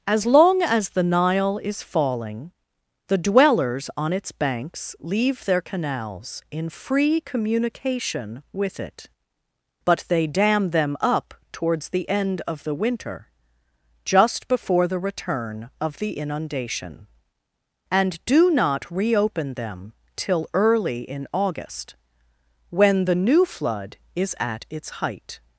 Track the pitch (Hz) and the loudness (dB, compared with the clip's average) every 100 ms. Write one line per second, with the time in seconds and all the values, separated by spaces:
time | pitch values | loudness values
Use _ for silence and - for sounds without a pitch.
0 | - 214 214 277 349 381 359 226 196 185 | 0 0 6 8 8 6 2 2 0 0
1 | 175 175 180 190 196 202 196 208 - 165 | 2 4 4 2 0 -2 -6 -8 -2 0
2 | 139 123 110 107 160 _ _ _ _ _ | 0 -2 -6 -8 -12 _ _ _ _ _
3 | - 196 185 214 294 220 127 127 - - | -2 -2 4 6 6 4 0 -2 -6 -4
4 | 156 185 - - 143 120 147 - - - | -2 -2 -6 -4 -2 -2 -6 -12 -14 -12
5 | 165 208 254 262 - 180 - 185 151 131 | -4 0 0 -2 0 0 0 -4 -4 -4
6 | 110 92 110 - _ 156 160 - - 269 | -6 -10 -12 -16 _ -8 -8 -10 -2 0
7 | 294 320 - 240 214 226 233 - 262 254 | 2 0 -2 -4 0 0 -2 -4 -4 -4
8 | - 147 107 120 _ 196 196 - 82 - | -4 -6 -8 -12 _ -4 -4 -4 -10 -12
9 | - _ _ _ _ _ _ _ - 170 | -20 _ _ _ _ _ _ _ 2 2
10 | - 170 160 175 208 214 190 160 147 143 | 2 -2 0 0 2 2 2 0 0 0
11 | 240 196 _ - _ - 165 165 - 185 | 0 0 _ -20 _ -4 -2 -2 -2 -4
12 | - 202 196 185 - 156 151 147 226 240 | -2 -2 0 -2 -4 -6 -6 -2 -2 -2
13 | - 95 - _ _ _ _ _ _ _ | -8 -10 -14 _ _ _ _ _ _ _
14 | - 190 226 - - 254 - 175 175 185 | 2 4 4 0 -4 -4 2 2 2 -2
15 | 196 - - 135 113 107 113 _ 156 - | -4 -6 -4 -4 -4 -8 -12 _ -6 -4
16 | 214 143 147 151 156 143 120 - 90 73 | -6 -4 -6 -6 -4 -6 -6 -8 -8 -14
17 | 101 _ _ _ _ _ _ _ _ 190 | -20 _ _ _ _ _ _ _ _ 0
18 | 185 170 - 285 359 294 160 139 - 175 | 0 -2 2 4 6 4 2 0 -4 -4
19 | 220 220 214 - 143 123 113 92 101 _ | 0 2 2 -2 -4 -6 -6 -8 -14 _
20 | _ - - 175 160 185 220 226 175 120 | _ -10 -2 -2 0 2 2 2 0 -4
21 | - 139 139 185 196 151 80 - - - | -6 -10 -6 -2 -2 -4 -10 -12 -14 -20
22 | _ _ _ _ _ _ _ 175 202 196 | _ _ _ _ _ _ _ 4 4 6
23 | 185 180 196 311 370 - 139 107 98 - | 2 2 4 4 2 0 -2 -2 -8 -14
24 | _ 175 190 - 120 113 - 156 - - | _ -6 -4 -2 -4 -4 -8 -12 -10 -4
25 | 147 104 - - _ | -4 -4 -14 -18 _